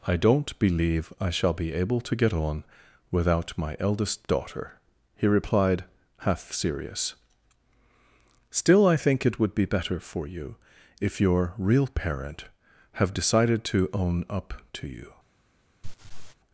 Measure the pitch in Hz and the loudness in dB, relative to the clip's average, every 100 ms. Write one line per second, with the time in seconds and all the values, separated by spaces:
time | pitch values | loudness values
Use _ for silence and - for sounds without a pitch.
0 | - 90 110 139 147 - 104 85 85 82 | 0 2 4 4 0 0 0 2 2 0
1 | 82 - 90 - 92 85 82 78 92 123 | -4 -6 -6 0 0 0 -4 -2 -2 -2
2 | - 117 113 82 78 76 - - _ _ | -2 0 0 0 -2 -4 -10 -20 _ _
3 | _ 90 85 85 82 - 78 - 98 104 | _ 0 2 0 -2 -6 -6 -2 -2 0
4 | 101 - - 69 - - - - _ _ | -2 -6 -2 -2 -2 -12 -12 -16 _ _
5 | _ _ 107 104 - 107 95 90 - _ | _ _ 2 2 2 2 2 0 -4 _
6 | _ _ - 85 - - 90 71 - - | _ _ -4 -4 -6 -6 -4 -4 -8 -8
7 | - - _ _ _ _ _ _ _ _ | -8 -10 _ _ _ _ _ _ _ _
8 | _ _ _ _ _ - - 196 196 160 | _ _ _ _ _ -2 4 6 6 4
9 | 143 135 123 - 107 110 95 92 - 85 | 2 2 0 2 0 0 0 0 -2 -6
10 | - 92 76 87 67 - _ _ _ _ | -4 -8 -8 -8 -10 -14 _ _ _ _
11 | 104 - 98 90 87 - 95 131 135 - | -6 2 4 4 0 -2 2 2 2 -2
12 | 85 71 69 76 - _ _ _ _ - | -4 -4 -8 -12 -18 _ _ _ _ -2
13 | 92 95 - 113 117 113 - 98 92 98 | -2 0 2 4 4 2 0 0 0 0
14 | 90 87 - 101 - - _ - 71 58 | 0 0 -2 -8 -8 -14 _ -14 -12 -12
15 | - - _ _ _ _ _ _ - - | -16 -20 _ _ _ _ _ _ -8 -8
16 | - - - _ _ | -8 -6 -8 _ _